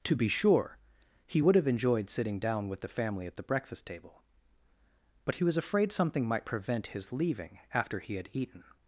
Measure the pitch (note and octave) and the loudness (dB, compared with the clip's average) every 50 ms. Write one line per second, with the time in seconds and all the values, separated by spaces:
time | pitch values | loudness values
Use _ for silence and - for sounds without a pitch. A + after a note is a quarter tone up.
0 | _ - D#3 A#2+ A#2+ G#2 - - - G#3 F#3 B2 - - - - - - - _ | _ 0 2 2 2 0 2 4 6 6 6 6 4 -2 -10 -18 -20 -20 -20 _
1 | _ _ _ _ _ - - D#3 D3 F3 F#3+ F#3+ D3 C#3 B2 A2 B2 B2 A#2+ A2 | _ _ _ _ _ -2 0 4 4 6 6 6 4 4 0 2 2 2 2 2
2 | G2+ - - - A#2 A2 G2+ G2 G2+ A2+ A2+ G#2+ G2+ G2 F#2+ - - G2 - - | 0 -4 -4 -4 -2 -2 -2 -2 -2 -2 -2 -2 -2 -4 -6 -6 -8 -8 -4 -4
3 | A#2 A2 G2+ F#2+ F2+ F2+ - - - - C3+ C3 - - - - - - F2+ E2 | -4 -2 -4 -4 -6 -8 -10 -12 -4 -2 -2 -2 -2 -6 -14 -12 -10 -12 -14 -14
4 | - - - - _ _ _ _ _ _ _ _ _ _ _ _ _ _ _ _ | -14 -20 -20 -20 _ _ _ _ _ _ _ _ _ _ _ _ _ _ _ _
5 | _ _ _ _ _ - - - F3+ E3+ D#3 E3 - - - G3+ G#3 G3+ - - | _ _ _ _ _ -6 -2 0 0 2 2 0 -2 0 0 0 2 2 2 0
6 | F3+ D#3 - D3 A#2+ A2+ A2+ A2 - - - G#2+ G2 - A#2+ A2+ G2+ - - G#2 | 0 0 2 0 0 0 0 -2 -2 -4 -6 -4 -2 -2 -2 -2 -4 -6 -8 -10
7 | F#2+ - B2 C3+ E3 F3 C#3+ G#2 E2+ E2 - - - _ - B2 A2 - - F#2+ | -8 -6 -4 -2 -2 -2 -2 -4 -8 -12 -14 -20 -18 _ -4 -4 -2 -2 -6 -8
8 | - - G#2 F#2+ F2+ - - C3 C3 - - F2+ - - - _ _ | -6 -6 -8 -8 -8 -6 -4 -4 -4 -4 -8 -20 -20 -20 -20 _ _